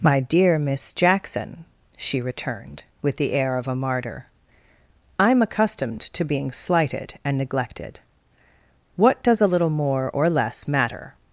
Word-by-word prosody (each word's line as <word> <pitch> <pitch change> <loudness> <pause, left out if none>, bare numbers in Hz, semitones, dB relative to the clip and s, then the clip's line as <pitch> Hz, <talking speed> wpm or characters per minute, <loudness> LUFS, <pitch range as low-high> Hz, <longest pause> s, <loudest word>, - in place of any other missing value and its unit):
My 140 -4 +5
dear 165 +6 +3
Miss 140 -2 0
Jackson," 180 -2 0 0.3
she 135 - 0
returned 75 - -7 0.2
with 145 -2 -1
the 145 - -1
air 130 -2 0
of 125 0 -4
a 130 - -3
martyr, 130 -2 -5 0.9
"I'm 250 0 +5
accustomed 200 - -1
to 170 - -3
being 140 -3 -3
slighted 165 +1 0
and 140 -1 -1
neglected. 130 -2 -5 1.0
What 235 +8 +4
does 235 -3 +5
a 205 - +5
little 175 -2 +1
more 135 -3 -1
or 150 +4 +1
less 140 -6 -1
matter 135 - -2
140 Hz, 145 wpm, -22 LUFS, 130-170 Hz, 1.0 s, My